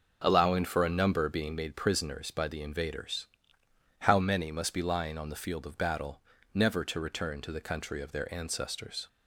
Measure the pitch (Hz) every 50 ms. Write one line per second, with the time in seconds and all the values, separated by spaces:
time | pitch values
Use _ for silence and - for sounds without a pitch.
0 | _ _ _ _ - 85 92 87 85 90 90 92 90 - - 90 87 82 85 90
1 | 95 98 87 85 78 76 76 80 76 76 80 82 80 78 - - - 107 95 -
2 | 85 73 69 67 78 - - - 80 78 78 76 73 73 76 85 82 78 71 -
3 | - - - - - _ _ _ _ _ _ _ _ _ _ _ _ _ _ _
4 | - - 104 98 92 95 98 92 82 78 78 82 85 - - 90 85 87 87 85
5 | 82 78 78 78 76 76 76 - - - 85 78 - - 82 - 92 85 80 76
6 | 73 71 71 - _ _ _ _ _ _ _ 98 110 110 - 87 82 - - 85
7 | 78 76 - - 87 80 73 71 - - 78 78 - - 85 78 - - 76 73
8 | 71 76 - - - - - 87 82 80 - - - - - - - - - -
9 | - - _ _ _